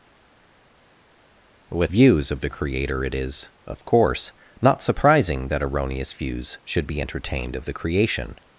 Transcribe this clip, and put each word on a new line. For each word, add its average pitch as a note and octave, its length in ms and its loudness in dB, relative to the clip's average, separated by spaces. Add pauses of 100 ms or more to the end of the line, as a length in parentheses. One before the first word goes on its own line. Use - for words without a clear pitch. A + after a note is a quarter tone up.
(1700)
With E2+ 220 0
views F#2+ 420 6
of C#2+ 120 -4
the D2 80 -4
Creator C2+ 560 -4
it C2 80 -4
is, C2 360 -4 (160)
of - 200 -14
course, G#2 460 2 (280)
not C3 220 4
surprising F2+ 680 2
that C#2+ 160 -2
erroneous C2+ 480 -2
views B1 540 -6
should D#2 200 -2
be D2 160 -4
entertained C2 560 -6
of C2 100 -8
the C#2+ 80 -6
creation. E2+ 680 -2 (180)